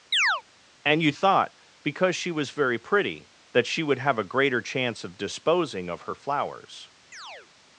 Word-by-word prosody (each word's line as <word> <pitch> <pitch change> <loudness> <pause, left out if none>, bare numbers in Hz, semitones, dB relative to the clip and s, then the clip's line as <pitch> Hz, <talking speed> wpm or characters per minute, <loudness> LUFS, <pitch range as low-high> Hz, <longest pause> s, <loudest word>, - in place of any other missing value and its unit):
"And 150 +3 +5
you 150 -2 +5
thought, 195 +7 +3 0.3
because 175 +4 +1
she 180 - -3
was 150 -6 -3
very 120 -1 +1
pretty, 115 - -1 0.2
that 120 -1 +4
she 165 - 0
would 140 -4 +1
have 135 -3 +1
a 110 - -1
greater 130 +2 +2
chance 125 -4 -3
of 95 -4 -13
disposing 140 - -1
of 85 -2 -8
her - - -7
flowers." - - -6
140 Hz, 155 wpm, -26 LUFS, 115-160 Hz, 0.3 s, And